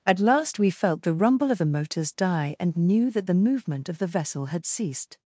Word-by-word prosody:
At 190 0 +3
last 265 +8 +3
we 200 -2 +3
felt 180 -2 -1
the 170 -2 +1
rumble 255 - +3
of 225 -8 -1
the 170 - -1
motors 150 +1 -2
die 165 -6 -1
and 175 -1 -2
knew 210 +9 +3
that 210 -5 -3
the 180 - +1
movement 185 - 0
of 175 -2 -8
the 195 - -1
vessel 150 -6 -4
had 165 +3 -6
ceased. 165 - -5
180 Hz, 225 wpm, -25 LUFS, 160-210 Hz, -, At